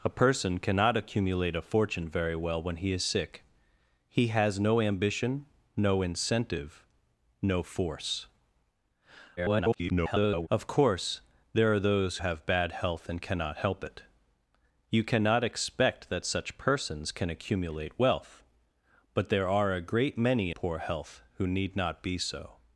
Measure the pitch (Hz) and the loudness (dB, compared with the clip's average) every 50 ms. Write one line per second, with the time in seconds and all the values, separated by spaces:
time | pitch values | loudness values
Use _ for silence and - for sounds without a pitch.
0 | - 90 - - 123 131 135 - - 95 90 90 - - 98 95 104 117 117 113 | -2 -4 2 4 4 4 4 2 0 -2 -2 0 0 0 2 4 4 4 4 2
1 | 104 - - 104 98 92 92 90 90 87 82 85 - - - 110 107 101 - 87 | -2 -2 -2 0 2 2 2 2 0 0 -2 -4 -4 0 2 2 2 2 -2 -6
2 | 82 80 - 87 85 82 82 82 82 85 82 82 80 90 85 80 92 98 95 90 | -6 -4 -2 -2 0 0 -2 -2 -2 -2 -2 -2 -2 -4 -6 -2 -2 -2 -2 -2
3 | - - - 101 78 - - - - _ _ _ _ _ _ _ _ _ _ _ | -2 -2 0 -2 -2 -2 -10 -20 -20 _ _ _ _ _ _ _ _ _ _ _
4 | _ _ _ 135 120 113 110 113 107 107 95 98 101 107 113 117 110 104 101 90 | _ _ _ 0 2 2 2 2 2 2 2 2 2 4 4 4 4 2 2 2
5 | 101 101 - - - 120 131 143 143 _ _ _ _ _ _ - 101 101 98 95 | 0 0 0 0 -2 -2 -2 -4 -8 _ _ _ _ _ _ 2 2 4 4 2
6 | 92 90 85 - - - 117 117 120 - 90 76 73 76 - - _ _ _ _ | 2 0 -2 -4 -2 0 0 0 0 -2 -4 -6 -6 -10 -14 -20 _ _ _ _
7 | _ _ _ _ _ _ _ _ - 98 92 90 85 - - - 92 82 71 - | _ _ _ _ _ _ _ _ 0 2 2 0 -2 -4 -4 -2 -2 -2 -4 -6
8 | - - - - - - _ _ _ _ _ _ _ _ _ _ _ _ _ _ | -8 -8 -8 -8 -10 -16 _ _ _ _ _ _ _ _ _ _ _ _ _ _
9 | _ _ - - - - - 90 87 - 104 107 - - 113 - 90 87 90 87 | _ _ -20 -20 -20 -14 -8 -4 0 2 2 4 4 2 2 0 0 0 2 2
10 | 82 80 - 101 104 104 101 85 82 - - 107 - - - - 143 123 95 87 | 2 2 2 2 2 2 2 0 0 0 -2 -2 -2 0 2 4 4 4 2 0
11 | - - - - - _ _ _ _ _ - 110 113 110 107 101 92 101 101 98 | -4 -6 -8 -8 -12 _ _ _ _ _ 0 2 2 4 2 2 2 2 2 2
12 | 95 90 - - 90 90 82 78 _ - 92 90 87 85 - - - 90 85 82 | 0 0 -2 -4 -4 -4 -4 -4 _ 0 2 2 2 0 -4 -4 -2 -2 -2 -4
13 | - - 87 85 - - 98 87 80 76 - - - 101 92 - - - - - | -6 -6 -8 -6 -4 -4 -2 -2 -2 -4 -4 -2 -2 -2 -2 -2 -8 -14 -14 -18
14 | - - _ _ _ _ _ _ _ _ _ _ _ _ _ _ _ _ - 113 | -20 -20 _ _ _ _ _ _ _ _ _ _ _ _ _ _ _ _ 0 0
15 | 107 - 131 113 104 107 110 120 120 107 - - - - - - 127 120 - - | 2 2 0 2 4 4 4 2 2 -2 -4 -6 -8 -8 0 0 0 0 0 -4
16 | - - 92 87 - - - - - - - - - 131 139 135 - - 80 76 | -8 -6 -6 -4 -4 -4 -4 -4 -4 -6 -14 -2 0 0 0 0 -2 -8 -8 -8
17 | 78 - - - 98 85 82 - - - 107 95 90 82 78 78 78 78 - - | -8 -10 -4 -4 -4 -4 -4 -6 -4 -2 -2 -2 -2 -4 -6 -8 -8 -10 -2 2
18 | 123 131 98 - - - - - _ _ _ _ _ _ _ _ _ _ _ _ | 2 2 2 0 -4 -14 -20 -20 _ _ _ _ _ _ _ _ _ _ _ _
19 | _ _ _ 107 98 - 107 98 95 90 98 104 104 98 92 90 85 - 107 113 | _ _ _ -4 0 0 0 0 2 2 2 2 2 2 0 -2 -4 -2 0 0
20 | 131 147 - - 117 123 127 120 98 87 80 - - 90 82 80 - - 87 78 | 0 0 0 0 2 2 2 2 0 -2 -4 -4 -4 -4 -4 -4 -4 -4 -4 -6
21 | 71 - - - - _ _ - 98 90 92 95 98 92 - 98 90 82 78 - | -6 -10 -16 -20 -20 _ _ -2 -2 0 0 0 -2 -2 -2 -2 -2 -2 -4 -4
22 | - 92 92 87 - - - 71 78 - - _ _ _ _ | -6 -6 -4 -4 -4 -6 -8 -10 -14 -16 -20 _ _ _ _